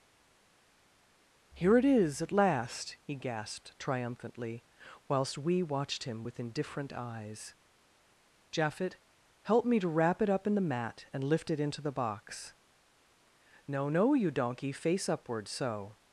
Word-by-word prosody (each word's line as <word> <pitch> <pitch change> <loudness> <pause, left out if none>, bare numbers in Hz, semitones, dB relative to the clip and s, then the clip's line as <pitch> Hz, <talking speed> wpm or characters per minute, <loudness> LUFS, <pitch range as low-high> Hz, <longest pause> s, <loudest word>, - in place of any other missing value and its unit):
"Here 195 +7 +7
it 250 - +6
is 195 - +5
at 165 - -5
last," 185 - +2
he 150 - -7
gasped 120 -6 -7
triumphantly, 120 -3 -5 0.4
whilst 135 -1 +1
we 175 +5 +2
watched 140 -5 -2
him 115 -3 -7
with 120 +2 -10
indifferent 140 +3 -5
eyes. 110 -3 -10 1.0
"Japhet, 165 +4 -1 0.4
help 230 +3 +4
me 240 -2 +5
to 185 - 0
wrap 165 +4 +3
it 220 - +4
up 195 0 +2
in 210 - +3
the 205 - +3
mat 120 -10 -3
and 135 - -5
lift 160 +5 +1
it 160 -3 0
into 150 0 -2
the 150 0 -3
box. 110 -5 -5 1.1
No, 140 0 -2
no, 195 - +5
you 230 - +4
donkey, 125 -1 -2
face 170 +7 0
upward, 120 - -3
so. 105 -4 -5
145 Hz, 140 wpm, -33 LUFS, 120-180 Hz, 1.1 s, Here